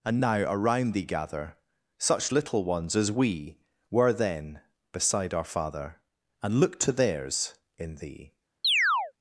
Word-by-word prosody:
And 115 +3 0
now, 110 -5 +1
around 115 +3 +1
thee 100 -2 -2
gather 75 0 -7 0.4
Such - - +1
little 145 -8 0
ones 85 0 -2
as 105 -1 +2
we 95 - -2 0.3
Were 120 +3 +4
then, 80 -10 -4 0.3
beside 95 -4 +1
our 80 -1 -2
father, 75 -2 -7 0.5
And - - 0
look - - +3
to - - +3
theirs 65 +1 0 0.2
in 80 -1 -10
thee. - - -16
90 Hz, 135 wpm, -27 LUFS, 80-115 Hz, 0.5 s, Were